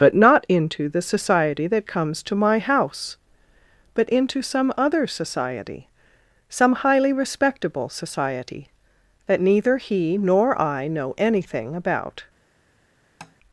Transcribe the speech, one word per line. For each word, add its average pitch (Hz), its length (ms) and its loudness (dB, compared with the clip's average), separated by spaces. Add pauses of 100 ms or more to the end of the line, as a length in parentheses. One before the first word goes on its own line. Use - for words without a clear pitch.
But 139 140 6
not 233 340 6
into 156 400 0
the 175 140 -2
society 160 640 0
that 214 180 -2
comes 160 380 -4
to - 100 -6
my 208 240 2
house, 233 600 -2 (760)
but 220 160 0
into 254 320 0
some 262 340 -2
other 294 300 0
society, 127 840 -8 (600)
some 254 260 2
highly 269 360 2
respectable 262 760 -4
society 135 840 -8 (560)
that 190 140 2
neither 208 400 4
he 185 400 -2
nor 202 420 2
I 143 260 -2
know 151 300 -4
anything 165 580 -2
about. 165 500 -4 (1300)